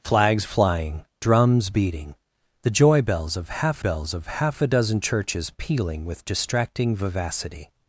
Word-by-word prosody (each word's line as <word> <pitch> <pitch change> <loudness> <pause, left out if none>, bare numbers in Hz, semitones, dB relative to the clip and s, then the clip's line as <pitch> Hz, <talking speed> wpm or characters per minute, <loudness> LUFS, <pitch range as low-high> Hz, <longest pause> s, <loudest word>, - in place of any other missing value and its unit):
Flags 105 -2 +3
flying, 85 -7 0 0.2
drums 115 -2 +4
beating, 90 -8 -3 0.5
the 125 - +1
joy 145 +6 +6
bells 85 -8 -2
of 90 -2 -8
half 155 -5 -3
bells 80 -8 -3
of 85 -2 -8
half 150 -1 -2
a 145 - +3
dozen 110 -4 +2
churches 100 -5 -2
pealing 85 - -4
with 85 -2 -10
distracting 120 -1 -1
vivacity. 95 -4 -5
105 Hz, 145 wpm, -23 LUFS, 85-120 Hz, 0.5 s, joy